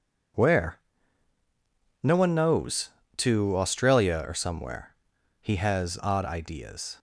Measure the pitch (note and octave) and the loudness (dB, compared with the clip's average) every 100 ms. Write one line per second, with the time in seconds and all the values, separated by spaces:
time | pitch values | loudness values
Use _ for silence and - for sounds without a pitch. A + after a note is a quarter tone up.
0 | _ _ _ - B2+ E3 E2 - _ _ | _ _ _ 2 4 4 0 -10 _ _
1 | _ _ _ _ _ _ _ _ _ _ | _ _ _ _ _ _ _ _ _ _
2 | C3 F3+ F3+ E3 D#3+ B2 C2 - - _ | 2 4 4 4 2 2 0 -6 -8 _
3 | _ - B2+ A2 G2+ F#2 F#2 - B2+ C3 | _ -2 2 2 2 0 -2 0 4 4
4 | F#2+ D#2+ - - F2+ D#2+ C2+ - - _ | 4 0 -4 -6 -6 -6 -8 -12 -14 _
5 | _ _ _ _ - G2 G#2 F#2+ F2 F2 | _ _ _ _ -4 -2 0 -2 -4 -4
6 | G2+ G2 F#2 E2+ D#2+ D#2+ G#1+ - - - | -2 -2 -2 -8 -8 -12 -12 -12 -14 -12